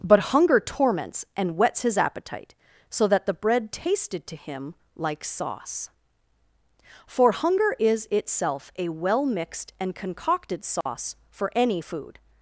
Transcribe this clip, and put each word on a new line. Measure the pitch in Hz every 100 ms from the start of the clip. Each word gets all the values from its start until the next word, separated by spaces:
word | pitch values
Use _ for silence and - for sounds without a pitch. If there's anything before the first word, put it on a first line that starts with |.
But | 170 208 -
hunger | 269 349 247
torments | - - 269 180 95 - - -
and | 185
whets | 165 226 -
his | 240 196
appetite, | 165 - - - - _ _ _ _
so | - 208
that | 196
the | -
bread | 175 214 247 220
tasted | - 349 403 - 175 -
to |
him | 160 - 135 139 - _
like | - 156 151
sauce. | - - 147 101 - - - _ _ _ _ _ _ _ _ _ - -
For | - - 247
hunger | - 330 381 427 -
is | 220 220 -
itself | 208 - - 165 139 - -
a | 175
well | 160 180 233 285
mixed | 196 165 - - _
and | 185
concocted | - 190 175 - 359 - 180
sauce | - - 139 117 - - _
for | - 196
any | 233 247 180
food. | - 165 123 - _ _